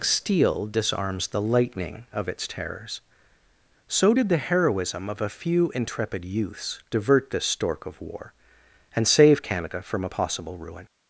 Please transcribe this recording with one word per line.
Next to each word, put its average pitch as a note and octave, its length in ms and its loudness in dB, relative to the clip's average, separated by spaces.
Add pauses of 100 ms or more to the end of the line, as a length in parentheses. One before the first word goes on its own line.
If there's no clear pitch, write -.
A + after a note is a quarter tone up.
steel G#2+ 600 2
disarms G2 600 -2
the G#2 140 -2
lightning A2 720 0
of G#2 140 -4
its - 200 -6
terrors, F2+ 540 -10 (880)
so - 260 4
did A#3+ 180 2
the F3 80 4
heroism G#2 720 0
of G#2+ 120 -6
a G#2 80 -2
few E3+ 440 0
intrepid A2+ 500 -4
youths F#2 560 -4 (100)
divert B2+ 420 2
this F#2 140 -2
stork - 400 -4
of F2+ 140 -10
war, - 340 -12 (600)
and A2+ 120 2
save D3+ 360 8
Canada F2+ 400 -6
from F#2+ 220 -4
a F#2 60 -4
possible F2 500 -4
ruin. E2+ 300 -12 (220)